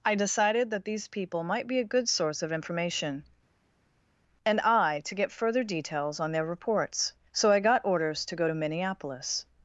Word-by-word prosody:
I 215 Hz, -, +3 dB
decided 215 Hz, +3 st, +2 dB
that 210 Hz, -3 st, -3 dB
these 215 Hz, 0 st, -6 dB
people 180 Hz, -5 st, -5 dB
might 210 Hz, +9 st, -2 dB
be 255 Hz, +1 st, -1 dB
a 245 Hz, -3 st, -1 dB
good 250 Hz, -1 st, +3 dB
source 155 Hz, -2 st, +1 dB
of 165 Hz, -1 st, -4 dB
information, 160 Hz, -3 st, -3 dB, 1.2 s
and 215 Hz, 0 st, +3 dB
I 190 Hz, -12 st, +4 dB
to 210 Hz, -, -6 dB
get 200 Hz, -1 st, 0 dB
further 230 Hz, +3 st, 0 dB
details 150 Hz, -, -4 dB
on 160 Hz, -1 st, -2 dB
their 160 Hz, 0 st, 0 dB
reports, 175 Hz, +6 st, -1 dB, 0.2 s
so 215 Hz, -2 st, +5 dB
I 200 Hz, -, +5 dB
got 225 Hz, +2 st, +4 dB
orders 160 Hz, -5 st, 0 dB
to 175 Hz, -, -8 dB
go 165 Hz, -1 st, +1 dB
to 160 Hz, -, 0 dB
Minneapolis. 155 Hz, -3 st, -3 dB
185 Hz, 180 wpm, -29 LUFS, 160-215 Hz, 1.2 s, so